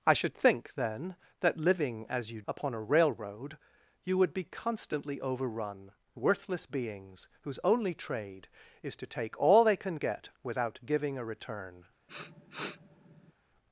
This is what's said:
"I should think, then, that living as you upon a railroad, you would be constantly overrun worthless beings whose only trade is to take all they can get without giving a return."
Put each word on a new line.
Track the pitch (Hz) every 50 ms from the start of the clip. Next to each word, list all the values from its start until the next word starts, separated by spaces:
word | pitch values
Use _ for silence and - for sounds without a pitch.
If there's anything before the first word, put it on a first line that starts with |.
| _
"I | - 151
should | - - 160 -
think, | - - 254 170 117 - - -
then, | - 127 113 107 113 156 185 180 _ _ _ _ _
that | - 170 - 160
living | 156 170 185 180 151 127 117 110 113 -
as | 131 123 117 110
you | 117 107 104
upon | - - - - 139 120
a | 113 110
railroad, | 101 139 165 165 151 117 107 110 101 101 107 127 143 - _ _ _ _ _ _ _ _ _ _
you | 180 185 185
would | 185 165
be | 175 190 180
constantly | _ - - - 233 233 - - _ - 143 139 147 143 -
overrun | - 131 131 123 131 123 110 113 107 104 101 98 98 98 _ _ _ _ _
worthless | 120 113 160 196 - - - 185 170 -
beings | _ 135 139 120 113 104 98 98 95 92 - - _ _ _
whose | _ 151 131 - -
only | 180 220 247 220 185 170
trade | - - - 139 117 104 98 95 95 90 _ _ - - - _ _ -
is | 143 -
to | - 131
take | - - 139 117 110 - -
all | 143 151 190 226 233
they | 220 202
can | - - 196 170
get | 147 - 123 104 - - - _ _ _
without | 123 113 127 120 113 - - -
giving | 113 147 147 143 143 139
a | 131 120
return." | 113 110 _ - - 113 104 95 92 90 90 90 _ _ _ _ _ - - - - - - - - - - - - - - - - - _ _ - - - _ - _ _ _ _ _ _ _ _